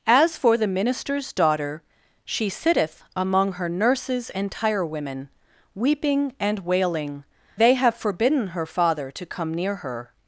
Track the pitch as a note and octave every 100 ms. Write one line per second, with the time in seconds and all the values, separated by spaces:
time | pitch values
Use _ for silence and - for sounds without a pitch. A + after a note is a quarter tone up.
0 | - B3+ D#4+ - A#3+ A3+ G#3 F#3 A3+ B3+
1 | - C#4+ C4+ - D#3+ D3+ D3 D3+ _ _
2 | _ _ - - G#3 - E4 E4 D#3 -
3 | _ - F#3+ F#3+ G3 F3+ F3 F3 A3+ C4
4 | - B3 A#3 F#3 G3+ - A3 G#3 E3 D3+
5 | C#3+ C3+ C#3 _ _ _ _ F#3+ B3 D4
6 | D4 C#4+ C#4+ - G3+ G#3 F3 F3+ F3+ E3
7 | D3 C#3+ - _ _ - A#3 B3+ B3+ -
8 | G#3+ F3 A#3 D4 G3 E3+ D#3+ - E3+ D#3
9 | C3+ - F3 - D#3+ E3 F#3 G3 C3+ A#2+
10 | B2 _